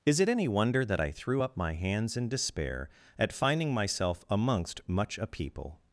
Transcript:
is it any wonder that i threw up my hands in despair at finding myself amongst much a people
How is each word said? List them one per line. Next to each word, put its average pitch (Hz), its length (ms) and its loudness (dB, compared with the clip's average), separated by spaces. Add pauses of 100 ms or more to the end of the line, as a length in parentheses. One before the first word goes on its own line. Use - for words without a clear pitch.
is 151 160 4
it 190 80 6
any 226 200 2
wonder 120 360 4
that 101 160 0
i 73 120 2
threw 131 320 -2
up 131 160 -4
my 82 160 0
hands 98 420 0
in 120 140 -2
despair 69 600 -4 (280)
at 113 160 0
finding 147 400 0
myself 95 560 0
amongst 104 580 0
much 95 300 -2
a 98 100 -6
people - 540 -10 (120)